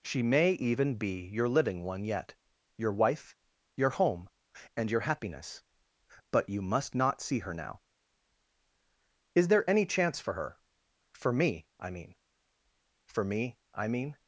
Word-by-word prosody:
She 130 -4 -1
may 150 +10 +6
even 135 -2 +1
be 95 -4 -4
your 115 +5 0
living 120 - +2
one 95 +2 -5
yet, 105 -1 -4 0.4
your 110 -1 0
wife, 100 - +1 0.4
your - - +4
home, 90 +2 +1 0.5
and 115 -1 -1
your 115 +1 +2
happiness. 115 - -5 0.7
But - - +3
you 100 0 -3
must 120 +9 -1
not 130 +2 +2
see 130 - -1
her 90 -4 -7
now.' 85 -1 -9 1.5
'Is 175 0 +6
there 210 -1 +5
any 205 +1 +6
chance 175 -3 +1
for - - -4
her? - - -7 0.5
For - - -1
me, - - +1
I 90 - -8
mean; 85 -3 -13 0.9
for - - -2
me, 115 +4 -3
I 105 - -3
mean?' 125 +6 -3
115 Hz, 150 wpm, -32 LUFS, 100-140 Hz, 1.5 s, may